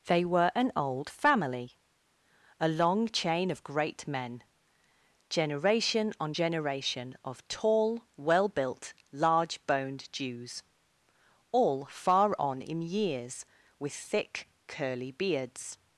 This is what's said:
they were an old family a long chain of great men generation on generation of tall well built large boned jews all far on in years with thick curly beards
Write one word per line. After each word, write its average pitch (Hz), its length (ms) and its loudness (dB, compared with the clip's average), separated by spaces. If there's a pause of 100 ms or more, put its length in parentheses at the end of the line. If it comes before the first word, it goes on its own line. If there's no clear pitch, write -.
they 175 180 4
were 175 300 4
an 247 200 2
old 139 360 -2
family 135 640 0 (840)
a 160 80 2
long 170 400 2
chain 175 440 0
of 143 120 -6
great 147 440 -4
men 123 360 -6 (880)
generation 196 920 2
on 156 140 -4
generation 147 960 -2
of 131 240 -10
tall 220 560 2 (120)
well 165 300 4
built 135 460 -4 (180)
large 165 560 2
boned 135 460 -2
jews 123 500 -8 (880)
all 147 340 2
far 190 540 4
on 135 220 -2
in 160 200 -6
years 165 640 -4 (340)
with 143 140 -6
thick - 540 -4 (200)
curly 131 440 -6
beards 135 680 -4 (180)